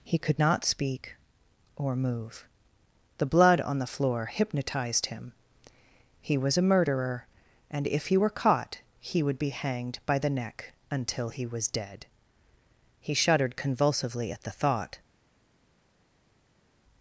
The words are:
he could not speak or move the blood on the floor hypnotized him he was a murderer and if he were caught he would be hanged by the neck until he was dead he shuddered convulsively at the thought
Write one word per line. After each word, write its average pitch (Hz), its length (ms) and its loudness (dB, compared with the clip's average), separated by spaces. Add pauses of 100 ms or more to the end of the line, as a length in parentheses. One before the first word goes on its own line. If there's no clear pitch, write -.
he - 140 -2
could - 240 0
not 156 260 2
speak - 500 -4 (600)
or 135 200 -2
move 120 500 -4 (720)
the 151 80 2
blood 175 360 8
on 139 180 -2
the 127 80 -2
floor 120 380 0
hypnotized 135 840 -2
him 120 260 -12 (880)
he 143 160 0
was 139 200 2
a 180 40 4
murderer 143 640 2 (440)
and 143 180 -4
if - 200 -2
he 190 100 4
were 208 140 4
caught 147 480 0 (220)
he - 220 -2
would 139 160 0
be 143 120 -4
hanged 123 560 -6
by 139 120 2
the 143 120 0
neck 123 440 -6 (160)
until 123 400 -4
he 123 160 -6
was 117 220 -6
dead 98 380 -8 (960)
he 151 120 -4
shuddered 139 420 2
convulsively 123 760 0
at - 120 -10
the 113 60 -6
thought 120 480 -2 (2000)